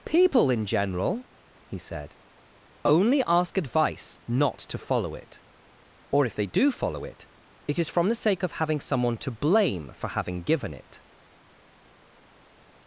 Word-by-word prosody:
"People, 320 - +4
in 115 -4 0
general," 100 - -1 0.4
he - - -9
said, - - -8 0.7
"only 220 - +4
ask 175 +2 +2
advice 155 -2 0
not 130 +4 +1
to - - -5
follow - - -2
it; - - -15 0.7
or 140 -1 +4
if 115 - -7
they 105 - -1
do 275 - +3
follow - - -4
it, - - -13 0.4
it 145 - +1
is 170 -3 +3
from 175 +2 +1
the 230 - +2
sake 205 -5 +2
of 180 - -1
having 155 -2 -1
someone 120 -3 +1
to 130 - -4
blame 145 - +1
for - - -6
having 90 -1 -4
given 140 - -1
it." 65 - -16
150 Hz, 150 wpm, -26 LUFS, 115-190 Hz, 0.7 s, People